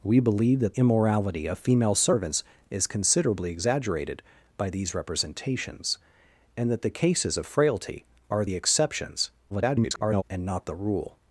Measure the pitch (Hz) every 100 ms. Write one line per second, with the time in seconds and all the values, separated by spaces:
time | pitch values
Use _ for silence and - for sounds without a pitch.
0 | 95 123 117 104 117 131 110 - 127 113
1 | 110 107 101 85 78 92 - 123 113 101
2 | - 123 85 - - - _ 98 - 104
3 | 92 - 127 95 90 85 110 139 113 80
4 | 69 - - - _ - 98 95 95 90
5 | 80 80 78 - - 131 - - - -
6 | _ _ _ _ _ - 120 117 107 -
7 | 165 175 87 80 76 - 147 104 - 71
8 | _ _ _ 104 101 90 - - 151 -
9 | - - - _ _ 98 120 135 113 -
10 | 107 104 - 95 92 90 - 80 101 95
11 | - _ _